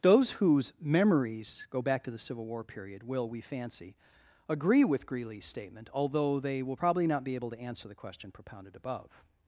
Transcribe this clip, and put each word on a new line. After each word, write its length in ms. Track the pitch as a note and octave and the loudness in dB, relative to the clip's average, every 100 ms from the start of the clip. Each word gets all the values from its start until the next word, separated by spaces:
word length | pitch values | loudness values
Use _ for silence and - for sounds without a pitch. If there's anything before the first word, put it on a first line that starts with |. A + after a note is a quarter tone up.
Those 300 | F#3 A3+ B3+ | 10 8 6
whose 420 | - F#3+ C#3+ B2+ _ | 2 4 4 2 _
memories 880 | D3 E3 G#3 D#3+ A#2 A2 G#2+ - - | 2 4 6 4 2 -6 -10 -14 -8
go 140 | B2+ | -4
back 200 | B2+ C3 | -2 -2
to 60 | B2+ | -4
the 60 | A2+ | -10
Civil 280 | - A#2+ | -8 -8
War 180 | A2+ A#2 | -8 -8
period 400 | A2 G#2+ G2 G2 | -10 -12 -12 -12
will, 260 | A#2 C3 A#2 | -6 -4 -4
we 100 | A#2 | -8
fancy, 560 | - C3 A#2+ - F2 - _ _ _ _ - | -8 -10 -8 -12 -16 -18 _ _ _ _ -6
agree 340 | D#3 D#3+ C4 | -2 4 6
with 220 | B3 C3+ | 6 2
Greeley's 400 | - B2+ A#2 G#2+ | -2 -6 -6 -10
statement, 440 | - - G2 G#2+ A2+ | -10 -10 -12 -14 -6
although 460 | C#3 C#3+ D3+ D3 C#3 | -2 0 2 2 0
they 240 | C#3 C3+ | -2 -4
will 120 | C3 | -4
probably 320 | C3 F3 F3+ | 0 2 4
not 200 | E3+ C#3+ | 2 2
be 100 | C3 | -2
able 160 | B2+ A#2+ | -6 -6
to 80 | A#2 | -8
answer 300 | B2 A#2+ G#2 | -10 -10 -12
the 60 | |
question 360 | G#2 G#2 F2+ G2+ | -14 -14 -14 -16
propounded 460 | - G2+ G#2+ F#2+ F#2+ | -18 -18 -16 -16 -10
above. 320 | B2+ A#2+ - - _ _ | -8 -8 -10 -20 _ _